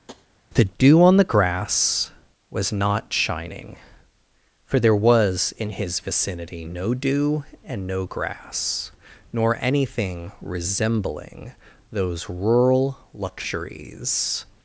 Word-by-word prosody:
The 115 - +6
"dew 135 - +6
on 180 +2 +8
the 195 -9 +4
grass" 90 -4 +2 0.4
was - - -2
not 100 0 -1
shining, - - -3 0.9
for - - +1
there 110 -1 +5
was 105 -4 +3
in 110 -1 -5
his 95 -3 -3
vicinity 85 -3 -3
no 90 +7 -4
dew 145 +3 0 0.2
and 95 -2 -7
no 95 0 -3
grass, 90 - -4 0.4
nor 115 0 +1
anything 125 -10 -2
resembling 95 +5 -3 0.4
those 90 -5 -4
rural 125 +8 +2 0.2
luxuries. 95 -2 -4
105 Hz, 100 wpm, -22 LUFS, 95-125 Hz, 0.9 s, on